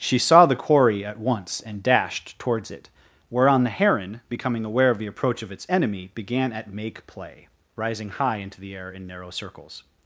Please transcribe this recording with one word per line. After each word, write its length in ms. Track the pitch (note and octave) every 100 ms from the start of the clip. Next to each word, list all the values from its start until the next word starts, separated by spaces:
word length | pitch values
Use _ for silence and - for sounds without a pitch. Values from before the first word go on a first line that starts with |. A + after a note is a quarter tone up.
She 140 | - B2+
saw 300 | - E3 E3
the 80 |
quarry 500 | B2+ - D3 B2 G2+
at 140 | G2+ G#2+
once 420 | A2+ A2 F2+ -
and 200 | A2 G#2
dashed 560 | A2 A#2+ F#2 - - -
towards 320 | B2+ A2+ G2+
it, 180 | D#2 - _ _ _ _
whereon 340 | A#2+ C3 C3+
the 60 | B2
heron, 520 | G#2 G3+ B2+ F#2 A#2 _
becoming 360 | A#2+ C3 A#2
aware 240 | A2 A2+ C3
of 80 | G#2+
the 80 |
approach 380 | G#2+ - C3 A#2
of 80 | G2+
its 160 | G2 -
enemy, 400 | F#3 C3 G2 F2+
began 360 | - G2+ B2 C3
at 220 | A2 -
make 320 | G#2 A2 -
play, 440 | - - E2+ D2 _ _ _
rising 340 | - A2+ A2 G#2+
high 280 | - C3+ G#2+
into 220 | G2 F#2+
the 160 | G2
air 140 | G2 F#2
in 160 | F#2+
narrow 240 | F#2 F2+ F2+
circles. 540 | - F#2+ - D2+ - _ _